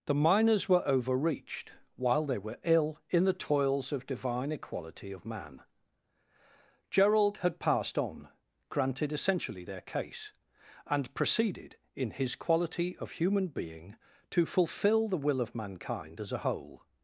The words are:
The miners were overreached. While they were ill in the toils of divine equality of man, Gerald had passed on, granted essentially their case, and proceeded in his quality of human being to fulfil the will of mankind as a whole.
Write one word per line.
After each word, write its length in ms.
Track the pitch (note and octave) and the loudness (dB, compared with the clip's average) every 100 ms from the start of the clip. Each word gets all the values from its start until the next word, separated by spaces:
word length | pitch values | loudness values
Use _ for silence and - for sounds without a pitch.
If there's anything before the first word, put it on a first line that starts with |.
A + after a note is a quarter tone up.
The 100 | - | 0
miners 520 | C#3+ D#3 G3+ A3+ A3 - | 4 4 6 4 2 4
were 200 | F3+ - | 4 4
overreached. 840 | C3 A#2+ C3 D#3+ D3 - - - - - | 2 2 0 0 -2 -8 -14 -14 -20 -20
While 300 | - B2 C#3 | -2 2 2
they 140 | D3 A2+ | 2 -2
were 180 | G#2 - | -4 -6
ill 340 | E3+ E3 D3+ D3+ _ | 2 4 2 -6 _
in 140 | E3+ | 2
the 120 | F#3+ - | 2 0
toils 540 | - D3 C#3 C#3 - | 0 2 4 0 -2
of 160 | C3+ - | -6 -4
divine 440 | A#2+ B2+ B2 C#3 | -4 -2 -2 -2
equality 600 | D#3 - G2+ E2 - G2 | -4 -6 -8 -8 -10 -10
of 140 | F#2 | -8
man, 360 | A2 A2 D#2 C#2 - _ _ _ _ _ _ _ _ _ _ _ _ | -8 -8 -10 -16 -20 _ _ _ _ _ _ _ _ _ _ _ _
Gerald 500 | - G3+ G#3+ G#3 G3+ | 2 4 4 2 2
had 200 | F3 - | -2 0
passed 380 | D#3+ C#3 - - | 0 0 0 -2
on, 320 | A#2 D#2+ D2 _ _ _ _ | -4 -6 -16 _ _ _ _
granted 420 | D3+ C3+ C3 D3 | -2 -2 -2 -4
essentially 540 | D3 - F#3 - F#2 | 0 0 0 -4 -8
their 180 | F2+ F#2+ | -8 -10
case, 500 | - D3 E2 - - _ _ _ - - - | -6 -6 -6 -10 -16 _ _ _ -20 -20 -4
and 260 | C#3+ B2 | -2 -2
proceeded 600 | - C#3 - A3+ D3+ - - _ | -2 0 2 0 -2 -12 -20 _
in 160 | - A#2+ | -4 -4
his 240 | - B2+ | 0 -2
quality 600 | - - E3 E3+ - F3+ - | -2 2 2 2 -2 -4 -4
of 160 | A#2 | -10
human 340 | - F3 G3+ F#3 | 0 2 2 0
being 500 | B2 E2 D#2+ F2+ - _ _ _ | -4 -6 -8 -14 -16 _ _ _
to 160 | - | 0
fulfil 640 | E3 - E3 - G3+ A3 A3 | 2 2 0 2 2 2 2
the 80 | F3 | 0
will 240 | C#3+ C3 | 2 0
of 140 | A#2 | -2
mankind 680 | A#2 G2+ F#2 - G#2+ D#2 E2 | -4 -6 -8 -4 -4 -6 -8
as 100 | G2+ | -6
a 60 | A#2+ | -2
whole. 460 | C#3 F#2+ D2 C2+ _ _ | -2 -2 -8 -16 _ _